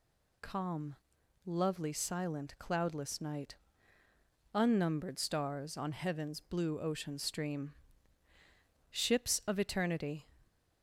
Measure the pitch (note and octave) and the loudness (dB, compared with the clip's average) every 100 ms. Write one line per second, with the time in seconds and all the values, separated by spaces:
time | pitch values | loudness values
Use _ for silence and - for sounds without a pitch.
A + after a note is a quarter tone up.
0 | _ _ _ _ - G3 F#3 D#3+ D3 C#3 | _ _ _ _ -6 -2 -2 -2 -4 -8
1 | _ _ _ _ F#3 E3+ F#3+ F#3 D#3 D3+ | _ _ _ _ -2 2 4 2 -2 -2
2 | - F3+ F3+ D3+ C#3+ - - E3+ E3+ D#3 | -2 0 -2 -2 -6 -12 -2 2 2 0
3 | C#3 - D3+ D3 C#3 - _ _ _ - | -6 -4 -4 -4 -6 -14 _ _ _ -20
4 | _ _ _ _ _ G3+ A#3 A3 E3+ D#3 | _ _ _ _ _ 4 6 6 6 2
5 | - C3+ - D#3 C#3+ C#3+ D3 - D3 C#3+ | -2 -4 -2 0 0 -2 -6 -4 -4 -2
6 | E3+ D#3 D3+ D#3 - F3 E3 D3+ D#3 D#3 | -2 -2 -4 -6 -4 0 0 0 0 -2
7 | - C#3+ - - D3+ C#3+ C#3+ - - - | -4 -4 -4 -2 -2 -2 -6 -10 -20 -20
8 | _ _ _ - - - _ _ _ - | _ _ _ -20 -20 -20 _ _ _ -4
9 | - A#3+ - - - G3 G3+ G3 F3 E3 | 2 2 2 -2 0 0 0 2 0 0
10 | D3 D3+ - - - _ _ _ | -2 -4 -10 -20 -20 _ _ _